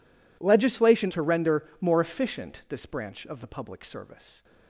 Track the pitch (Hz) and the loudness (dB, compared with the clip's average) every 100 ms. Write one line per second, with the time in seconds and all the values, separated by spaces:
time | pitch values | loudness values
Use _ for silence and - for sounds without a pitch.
0 | _ _ _ _ 180 214 254 - 226 233 | _ _ _ _ 4 4 4 4 4 6
1 | 190 175 151 170 160 151 - - 175 165 | 2 -2 0 2 2 0 -2 -4 2 2
2 | 165 - 262 - - - _ 135 - 143 | 2 -2 -4 -4 -10 -14 _ -12 -8 -8
3 | 107 98 - 139 117 - 107 95 - 113 | -10 -12 -14 -14 -12 -12 -12 -14 -14 -14
4 | 98 - - - _ _ | -16 -20 -20 -20 _ _